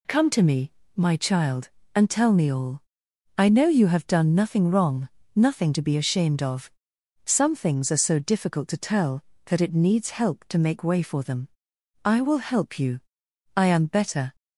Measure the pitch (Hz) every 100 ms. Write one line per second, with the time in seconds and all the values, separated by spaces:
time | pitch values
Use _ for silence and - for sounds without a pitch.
0 | - 294 320 - 165 131 135 _ _ -
1 | 175 160 - 185 147 127 - - - 208
2 | 208 214 240 190 147 131 127 139 _ _
3 | _ _ _ - 202 220 320 285 196 170
4 | - 170 160 170 214 214 175 196 170 131
5 | 131 - - 208 254 269 160 147 151 147
6 | 151 190 165 143 135 131 - _ _ _
7 | _ _ - - 285 311 175 139 139 151
8 | - 156 143 214 170 151 139 160 - 214
9 | 151 131 - - - 170 175 165 175 226
10 | - - 233 143 _ 170 160 156 165 180
11 | 160 147 131 127 135 _ _ _ _ _
12 | 208 226 262 302 - 247 - - 131 123
13 | _ _ _ _ _ - 185 170 160 208
14 | 208 151 131 _ _